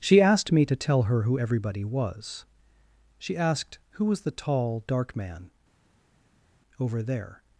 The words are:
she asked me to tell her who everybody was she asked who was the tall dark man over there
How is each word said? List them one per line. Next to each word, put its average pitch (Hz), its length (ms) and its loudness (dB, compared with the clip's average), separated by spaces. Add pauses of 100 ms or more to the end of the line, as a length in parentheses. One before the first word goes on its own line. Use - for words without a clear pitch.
she 196 160 8
asked 196 320 4
me 156 140 6
to 139 100 -2
tell 135 280 2
her 113 180 0
who 123 180 0
everybody 107 460 -4
was 107 600 -8 (760)
she 180 180 -6
asked 165 420 -2 (120)
who - 140 -4
was 208 160 0
the 151 100 -4
tall 120 560 -2
dark 127 300 -4
man 90 340 -10 (1300)
over 117 240 -4
there 107 400 -8 (160)